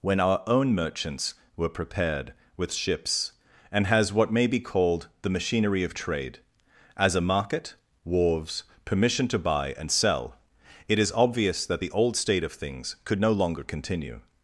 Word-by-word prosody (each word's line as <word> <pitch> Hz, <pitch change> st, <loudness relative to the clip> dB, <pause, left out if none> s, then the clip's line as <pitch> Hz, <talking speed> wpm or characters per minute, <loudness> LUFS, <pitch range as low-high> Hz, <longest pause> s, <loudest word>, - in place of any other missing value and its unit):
When 95 Hz, +1 st, +1 dB
our 95 Hz, +1 st, +3 dB
own 130 Hz, +2 st, +4 dB
merchants 80 Hz, -4 st, -2 dB, 0.2 s
were 85 Hz, 0 st, -1 dB
prepared -, -, -4 dB, 0.2 s
with -, -, -4 dB
ships -, -, 0 dB, 0.4 s
and 105 Hz, 0 st, +2 dB
has 110 Hz, -1 st, +4 dB
what 110 Hz, +1 st, +3 dB
may 120 Hz, +1 st, +5 dB
be 125 Hz, -, +1 dB
called 85 Hz, -5 st, 0 dB
the 100 Hz, -, -2 dB
machinery 95 Hz, +1 st, +1 dB
of 85 Hz, -1 st, -4 dB
trade; 65 Hz, -5 st, -5 dB, 0.6 s
as 95 Hz, -2 st, +4 dB
a 90 Hz, -, +3 dB
market, 95 Hz, +3 st, -1 dB, 0.3 s
wharves, 85 Hz, -2 st, 0 dB, 0.2 s
permission 120 Hz, +5 st, +2 dB
to 120 Hz, -3 st, 0 dB
buy 70 Hz, -6 st, -1 dB
and -, -, -7 dB
sell; -, -, +2 dB, 0.5 s
it 110 Hz, -, +3 dB
is 105 Hz, -1 st, +4 dB
obvious 115 Hz, -5 st, +2 dB
that -, -, -2 dB
the -, -, -5 dB
old 115 Hz, +3 st, +2 dB
state -, -, +2 dB
of -, -, -5 dB
things 65 Hz, -3 st, -8 dB
could 105 Hz, -, -1 dB
no 110 Hz, +1 st, +4 dB
longer 90 Hz, -6 st, 0 dB
continue. 75 Hz, -9 st, -7 dB
95 Hz, 165 wpm, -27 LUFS, 85-110 Hz, 0.6 s, may